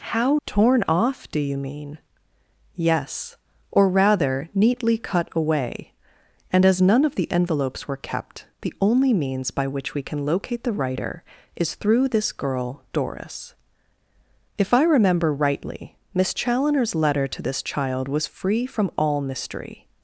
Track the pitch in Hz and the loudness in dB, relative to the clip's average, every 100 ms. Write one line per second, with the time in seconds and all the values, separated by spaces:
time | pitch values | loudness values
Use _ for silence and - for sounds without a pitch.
0 | - 226 254 294 - 202 226 262 - 165 | -4 -2 2 0 0 4 4 4 2 2
1 | 233 269 - 151 143 139 139 143 143 147 | 0 -2 -6 -4 -2 -4 -6 -8 -10 -14
2 | _ _ _ _ _ _ _ - 165 160 | _ _ _ _ _ _ _ -2 0 0
3 | - - - - _ _ _ 202 196 185 | -2 -10 -12 -16 _ _ _ 2 4 4
4 | 202 208 135 131 - 190 220 247 226 226 | 4 4 2 -2 -2 2 2 2 0 0
5 | - 180 170 165 156 156 123 - - _ | 0 -2 0 -2 0 0 0 -6 -14 _
6 | _ _ _ _ _ 185 185 185 185 240 | _ _ _ _ _ 4 4 6 4 6
7 | 294 - - 175 175 151 135 - - 135 | 4 0 0 0 0 0 -2 -4 -8 -8
8 | - 123 - - - _ 180 - 202 254 | -6 -8 -8 -18 -20 _ -8 0 2 4
9 | 269 202 135 131 131 - 135 139 131 147 | 4 2 0 -2 -4 -2 -2 -2 -4 -6
10 | 135 147 143 180 - 240 247 202 131 131 | -4 -4 -2 -2 -2 -4 -4 -2 -2 -4
11 | - - _ - _ - 165 - 202 240 | -6 -10 _ -20 _ -6 -6 -2 2 2
12 | 269 214 - - 143 127 123 127 _ 151 | 2 0 -2 -6 -4 -2 -4 -8 _ -4
13 | 131 - - - - _ _ _ _ _ | -4 -6 -12 -14 -18 _ _ _ _ _
14 | _ _ _ _ _ - 196 247 330 285 | _ _ _ _ _ -4 2 4 4 4
15 | 202 175 160 143 143 143 - - - _ | 4 2 0 0 0 -2 -8 -12 -14 _
16 | _ 180 185 - - 247 294 294 220 165 | _ -2 -2 -2 -2 0 0 0 0 0
17 | 156 143 135 - 139 135 - - 135 131 | 0 0 -2 -4 -6 -6 -6 -4 -2 -2
18 | 131 147 - - 190 220 254 - 202 - | -2 -4 -6 -4 -2 -2 -2 -2 -2 0
19 | 156 147 139 135 - - - - _ _ | -2 -2 -4 -6 -8 -10 -10 -14 _ _